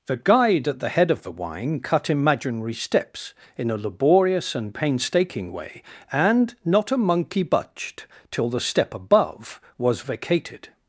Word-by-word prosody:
The 130 - -2
"guide" 205 - +4
at 140 -3 -2
the - - -3
head 175 0 +3
of 160 - -1
the 90 - -11
wine 90 - -6
cut 155 +2 -1
imaginary 135 -7 0
steps, 115 - -3 0.2
in 120 - -3
a 110 - -2
laborious 160 - +2
and 110 -4 -6
painstaking 140 - -1
way, - - -12 0.3
and 235 +3 +3
not 205 +7 +2
a 265 - +1
monkey 185 -3 0
budged - - -4 0.3
till 115 - -1
the 120 0 -3
step - - 0
above 95 - +1
was 125 -1 0
vacated. 170 -1 -4
145 Hz, 155 wpm, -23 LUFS, 115-180 Hz, 0.3 s, guide